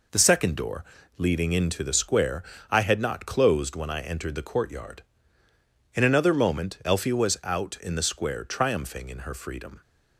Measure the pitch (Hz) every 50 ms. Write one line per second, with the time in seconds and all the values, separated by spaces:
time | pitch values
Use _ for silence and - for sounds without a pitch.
0 | _ _ - 113 - - 180 - - 92 76 65 62 55 50 - - - - -
1 | - _ _ - 90 90 85 80 82 82 85 92 90 85 - - 73 67 69 -
2 | - - 131 110 78 64 65 85 - - - - - _ 104 110 107 92 107 104
3 | 117 120 - - - - - 135 135 110 82 73 69 67 - 80 78 76 76 78
4 | - - 85 80 - 80 73 76 73 - - 127 113 - - 64 55 - - -
5 | _ _ _ _ _ _ _ _ _ _ _ _ _ _ _ _ _ _ _ 120
6 | 123 127 135 147 151 180 165 143 120 95 76 76 87 95 - - - 87 95 98
7 | - 127 123 120 117 101 - - - 95 90 87 98 92 - - - - 85 80
8 | 78 - - - 85 76 65 58 58 - - - 127 135 117 82 69 - - 64
9 | 64 64 64 62 65 - 67 - - - 64 62 - - - - _ _ _ _
10 | _ _ _